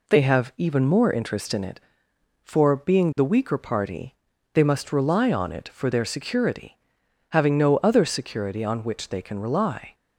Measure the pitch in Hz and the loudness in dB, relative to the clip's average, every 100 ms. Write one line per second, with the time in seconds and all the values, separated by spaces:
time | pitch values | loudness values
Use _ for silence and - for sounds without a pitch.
0 | _ 147 135 131 120 - 170 143 131 196 | _ 4 6 2 2 -4 -2 2 2 2
1 | 247 - 117 104 - 107 95 - _ _ | 2 0 -4 -6 -4 -6 -6 -12 _ _
2 | _ _ _ _ - 156 147 139 - 190 | _ _ _ _ -4 2 2 2 0 2
3 | 175 143 139 233 262 139 - 110 98 90 | 2 0 2 2 0 -6 -2 -4 -4 -8
4 | 135 _ _ _ _ - 147 139 - 147 | -12 _ _ _ _ 2 2 0 -2 -2
5 | 139 185 254 123 90 80 - - 131 120 | 0 0 0 0 -2 -6 -12 -6 -2 -2
6 | 110 143 - 247 220 - - _ _ _ | -2 -8 -4 -2 -2 -4 -14 _ _ _
7 | _ _ _ 160 147 143 147 143 208 233 | _ _ _ 2 4 4 4 4 4 4
8 | 160 - - 117 101 101 110 113 113 107 | 2 -4 -6 -6 -4 -4 -4 -4 -4 -8
9 | - 95 - 101 110 151 214 110 - _ | -6 -8 -6 -8 -4 -2 -2 -6 -14 _
10 | _ | _